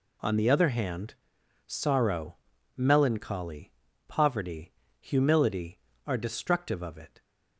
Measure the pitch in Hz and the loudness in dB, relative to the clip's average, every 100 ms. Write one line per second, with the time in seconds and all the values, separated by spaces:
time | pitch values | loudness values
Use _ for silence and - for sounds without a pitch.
0 | _ _ 117 107 110 147 170 120 95 87 | _ _ -2 2 4 4 2 2 -2 -4
1 | 107 - _ _ _ _ _ - 151 135 | -8 -14 _ _ _ _ _ -4 0 2
2 | 113 85 78 - _ _ _ - 131 147 | 2 0 -4 -12 _ _ _ -2 4 6
3 | 139 110 - 95 87 76 76 _ _ _ | 4 0 -4 -6 -6 -10 -14 _ _ _
4 | - - 147 120 90 80 80 _ _ _ | -8 0 0 0 -6 -8 -12 _ _ _
5 | - 135 139 160 123 92 82 - _ _ | -2 2 4 4 2 -2 -8 -14 _ _
6 | - 123 113 - - 175 - 92 87 78 | -6 -4 -4 -8 -2 -4 -2 -6 -6 -10
7 | - _ _ _ _ | -18 _ _ _ _